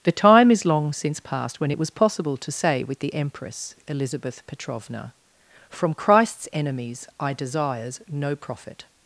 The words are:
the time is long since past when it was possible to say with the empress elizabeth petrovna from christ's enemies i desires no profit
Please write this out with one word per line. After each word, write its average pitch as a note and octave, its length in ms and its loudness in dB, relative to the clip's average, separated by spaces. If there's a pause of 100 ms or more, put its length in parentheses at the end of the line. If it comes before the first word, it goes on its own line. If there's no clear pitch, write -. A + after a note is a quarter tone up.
the F3 80 2
time A3+ 380 8
is A3 160 4
long D3+ 280 2
since D3+ 260 -4
past B2 400 -6
when C#3+ 120 0
it C#3+ 80 -2
was D#3+ 120 -2
possible E3 480 0
to - 140 -10
say C#3 320 0
with C3 160 -8
the - 140 -6
empress C#3 640 -8 (120)
elizabeth C3+ 600 -6
petrovna A#2 640 -10 (560)
from D#3+ 260 -2
christ's - 580 4
enemies B2+ 540 -4 (120)
i C#3 140 -2
desires B2+ 760 -4
no C#3+ 260 -4
profit - 520 -12 (180)